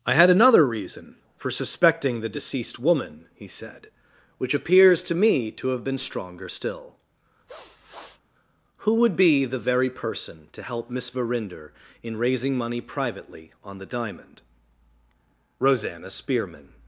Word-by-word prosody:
"I - - +2
had 175 +2 +8
another 220 - +7
reason 110 -7 -8 0.2
for - - -6
suspecting 155 -9 +2
the 115 - -5
deceased 120 +3 0
woman," 120 - -1
he - - -15
said, - - -9 0.5
"which 130 +3 -1
appears 185 +3 +6
to 170 - 0
me 165 - +2
to - - -7
have 125 -2 -3
been 135 0 -3
stronger 90 -8 0
still. - - -7 1.9
Who 220 +1 +2
would 230 -5 +2
be 155 -7 +4
the 130 0 -5
very 125 +1 0
person 115 -11 -6
to - - -11
help 120 -1 -7
Miss 125 0 -2
Verinder 115 -10 -6 0.3
in 115 -1 -8
raising 130 +3 -1
money 120 0 -4
privately 80 -6 -8
on 100 0 -12
the 95 - -11
Diamond? 115 -5 -8 1.2
Rosanna 135 -5 -1
Spearman. - - -4
125 Hz, 140 wpm, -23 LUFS, 115-165 Hz, 1.9 s, had